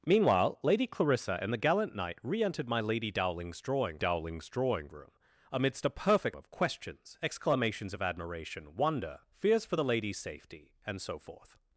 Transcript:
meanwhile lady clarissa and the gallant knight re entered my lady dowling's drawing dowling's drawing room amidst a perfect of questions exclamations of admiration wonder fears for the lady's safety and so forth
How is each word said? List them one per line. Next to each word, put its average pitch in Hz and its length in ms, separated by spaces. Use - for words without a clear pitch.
meanwhile 139 580
lady 214 240
clarissa 127 540
and 104 120
the 110 80
gallant 180 340
knight 90 280
re 208 200
entered 165 240
my 117 140
lady 110 300
dowling's 87 500
drawing 123 360
dowling's 82 520
drawing 117 400
room 73 220
amidst 131 340
a 135 60
perfect 185 460
of - 160
questions - 720
exclamations 117 720
of 92 80
admiration 85 760
wonder 110 440
fears 214 340
for - 100
the 160 100
lady's 113 340
safety 76 560
and 98 160
so 80 180
forth - 380